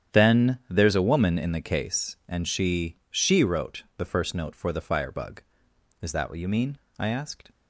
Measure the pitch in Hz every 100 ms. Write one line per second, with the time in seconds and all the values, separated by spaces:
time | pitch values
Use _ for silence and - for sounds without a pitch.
0 | _ 104 110 117 123 127 _ 95 107 98
1 | 95 147 92 85 82 82 - 80 53 -
2 | - - - 87 85 - 92 87 82 -
3 | _ - - 190 107 85 65 - _ -
4 | 107 90 80 90 76 - 90 80 - 76
5 | 67 - - - _ _ _ _ _ _
6 | 82 78 65 85 90 110 131 139 _ -
7 | 104 123 147 - - _